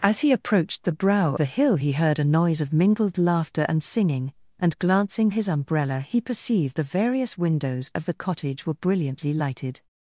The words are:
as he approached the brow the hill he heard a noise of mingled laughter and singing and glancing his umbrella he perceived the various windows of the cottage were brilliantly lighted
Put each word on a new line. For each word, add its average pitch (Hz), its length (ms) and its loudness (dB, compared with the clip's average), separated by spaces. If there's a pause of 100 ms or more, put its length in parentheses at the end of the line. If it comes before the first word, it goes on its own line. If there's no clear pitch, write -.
as 208 180 2
he 294 100 2
approached - 520 0
the 160 140 -2
brow 190 380 2
the 151 80 0
hill 247 320 2
he 143 160 0
heard 151 260 2
a 147 60 0
noise 160 360 2
of 143 120 -2
mingled 196 460 2
laughter 170 500 0
and 160 160 0
singing 139 500 0 (240)
and 175 220 0
glancing 202 500 2
his 202 220 -2
umbrella 143 500 -2
he 233 220 -2
perceived 208 560 -2
the 147 120 -2
various 240 500 -2
windows 143 560 -2
of 165 120 -6
the 175 80 -2
cottage 147 520 -6
were 156 100 -2
brilliantly 147 580 -2
lighted 135 480 -4 (220)